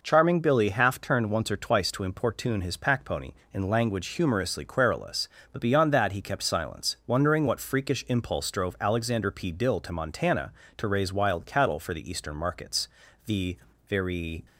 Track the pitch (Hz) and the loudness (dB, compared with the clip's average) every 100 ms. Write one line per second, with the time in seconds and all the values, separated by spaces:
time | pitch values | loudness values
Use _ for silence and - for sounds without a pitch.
0 | - 156 165 175 156 131 104 98 123 - | 6 6 6 4 4 6 4 4 4 2
1 | - 127 107 107 110 101 - 110 87 - | 0 0 2 0 0 -4 2 2 2 -4
2 | 95 95 120 104 123 107 90 - - 135 | -6 -2 -2 -2 -2 -2 -4 -4 -2 -2
3 | - 82 65 - _ 101 95 113 117 95 | -2 -6 -6 -16 _ -4 0 2 2 -2
4 | - - 165 104 87 - 71 - 123 73 | -4 0 2 2 0 -6 -6 2 2 2
5 | 50 - - - - - 120 143 156 139 | -4 -8 -8 -12 -14 -4 2 4 4 4
6 | 101 98 - 98 - 90 71 - - - | 2 -2 -6 -6 -2 -2 -4 -6 -6 -6
7 | - 123 147 156 143 - - 135 139 135 | 0 2 4 4 2 0 -2 -2 -2 -4
8 | - 120 - 78 - 104 90 - 104 117 | 0 -2 0 -4 -2 -2 -4 -2 0 0
9 | 117 113 98 - 95 82 123 95 - 85 | 0 -2 -2 -4 -8 -2 -2 -2 -4 -6
10 | 80 - 170 135 67 - - - 107 98 | -6 -2 0 0 -4 -12 -20 -6 -2 0
11 | 92 95 101 87 - 143 127 73 - 82 | 0 2 2 0 -2 0 0 0 -6 -8
12 | 57 87 76 76 87 - - - - _ | -8 -10 -8 -6 -6 -6 -6 -6 -6 _
13 | - _ - 101 90 87 - _ _ 101 | -20 _ -6 -4 -2 -6 -14 _ _ -2
14 | 92 87 82 82 - | -2 -4 -6 -8 -12